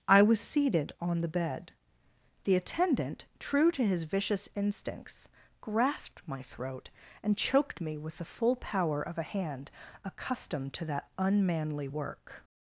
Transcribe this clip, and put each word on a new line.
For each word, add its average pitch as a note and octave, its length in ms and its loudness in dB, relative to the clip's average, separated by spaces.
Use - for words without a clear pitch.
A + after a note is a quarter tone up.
I G3 160 10
was G#3+ 180 6
seated F#3+ 580 2
on F3 220 -2
the E3+ 60 0
bed. D#3+ 460 -2
The F#3+ 100 4
attendant, F#3 720 0
true D4+ 320 4
to C4+ 140 0
his F3+ 180 2
vicious G3 520 -2
instincts, - 720 -6
grasped A#3 640 -2
my C3+ 160 -8
throat C3 480 -10
and G#3 160 0
choked - 440 2
me D#3 160 -4
with D3+ 200 -8
the E3 80 -8
full A#3+ 300 2
power E3 520 0
of E3+ 120 -4
a D#3 100 -6
hand D3 400 -6
accustomed - 720 -4
to - 120 -6
that D3 240 -4
unmanly E3+ 680 2
work. - 600 -8